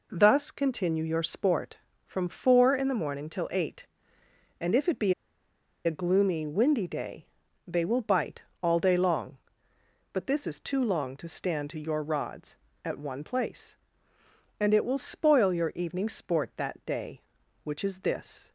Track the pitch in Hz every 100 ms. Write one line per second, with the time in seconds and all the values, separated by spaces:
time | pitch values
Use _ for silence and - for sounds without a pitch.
0 | _ 175 202 277 - - 277 254 175 160
1 | 160 165 165 - 190 156 127 - _ _
2 | _ 190 180 - 262 247 247 262 269 240
3 | 151 139 151 - 165 190 151 - - _
4 | _ _ _ _ _ _ 175 226 320 262
5 | 202 180 _ _ _ _ _ _ 170 156
6 | 175 190 202 165 151 156 277 269 180 147
7 | 110 - - _ _ _ - 170 170 247
8 | 220 180 131 - _ _ 170 170 185 180
9 | 185 147 107 139 _ _ _ _ _ _
10 | _ 185 180 285 185 147 - 269 240 175
11 | 131 135 180 - 185 156 147 156 151 156
12 | 151 151 123 - - - _ _ 165 -
13 | 147 131 151 254 214 - - - _ _
14 | _ _ _ _ _ _ 208 208 - 269
15 | - - 311 285 190 175 165 - 175 175
16 | 214 - - 165 120 - 143 - - 131
17 | 92 127 _ _ _ _ - 147 196 185
18 | 175 120 - - -